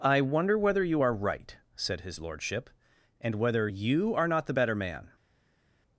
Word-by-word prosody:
"I 140 +1 +6
wonder 160 +10 +3
whether 200 -2 +3
you 160 -5 +2
are 125 -2 +4
right," 100 - -4 0.2
said - - -3
his 90 -3 -10
lordship, 80 0 -5 0.5
"and 115 -2 -3
whether 115 0 +1
you 125 - +1
are 165 -4 +2
not 160 -2 +1
the 145 - -4
better 125 -5 +2
man." 95 -5 -6
130 Hz, 170 wpm, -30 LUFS, 105-160 Hz, 0.5 s, I